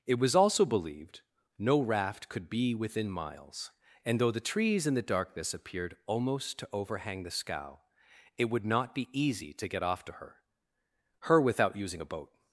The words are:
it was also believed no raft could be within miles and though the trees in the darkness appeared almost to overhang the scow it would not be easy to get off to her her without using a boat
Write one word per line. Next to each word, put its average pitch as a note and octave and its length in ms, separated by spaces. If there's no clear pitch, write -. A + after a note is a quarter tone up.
it B2+ 120
was B2+ 160
also G3 300
believed E2 560
no B2+ 200
raft G#2+ 480
could F2+ 220
be A#2+ 240
within A2 380
miles D2 580
and A#2 160
though A#2+ 120
the A2+ 100
trees G#3 460
in C#3 80
the A#2+ 80
darkness F#2 500
appeared F2 420
almost B2+ 500
to - 140
overhang G2+ 500
the F2 80
scow C#2+ 480
it A#2+ 140
would A2+ 160
not A#2+ 300
be B2+ 160
easy A#2+ 420
to - 140
get F2+ 160
off F2+ 220
to - 80
her - 280
her D#3+ 200
without A#2 360
using F2+ 260
a D#2+ 60
boat D2+ 280